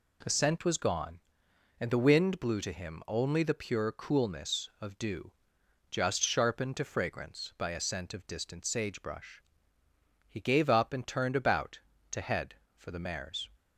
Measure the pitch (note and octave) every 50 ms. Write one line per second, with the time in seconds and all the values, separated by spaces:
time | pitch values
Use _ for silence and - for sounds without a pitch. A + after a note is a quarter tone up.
0 | _ _ _ _ - - - - C#3+ D3 E3 - - F3 D#3+ - - G#2+ F2 D#2+
1 | D2+ D#2+ E2 E2+ _ _ _ _ _ _ _ _ _ _ _ _ A#2+ A#2+ B2+ A#2+
2 | A#2+ C#3+ D3 D#3+ F#3 F#3+ F#3 - - A#2+ A2 G2+ - G2+ E2+ E2+ F2 D#2+ D#2+ E2
3 | - - G#2 A2+ C3 C#3 D3+ D#3+ E3 D3+ D3 _ - - B2 A2 G#2+ A2 - -
4 | - - D3 C#3+ B2 G#2 E2+ C#2 - - - - - - _ _ A2 G#2 G2 _
5 | - G#2+ F#2 D#2 - - _ _ _ _ _ _ _ _ _ _ _ _ - A2
6 | F#2 F2+ - - - - - C3+ A#2 A#2 A#2 - C3+ C3 C3 - C#3+ - - B2
7 | F#2 E2 - - C#2 D2+ - - - - - - F#2+ E2+ E2+ D#2+ - - G#2 F#2+
8 | F2+ - - G2 - - F2 D#2+ - - F2 E2+ - - - A#2+ A2 G#2 F#2 -
9 | - D2 D2+ D#2+ - - - - _ _ _ _ _ _ _ _ _ _ _ _
10 | _ _ _ _ _ _ _ A2 - - B2+ D3+ D#3+ C#3+ A#2+ A2+ A2+ - - C3
11 | A#2+ - - C3+ B2+ B2+ C3 C#3 B2 B2 G2 D#2 C2+ - - - _ _ _ _
12 | _ _ - - G2 - A#2+ F2 D2 - - _ _ _ _ _ - - F2 E2+
13 | F2 F2+ E2 D2+ - - - - - - - _ _ _ _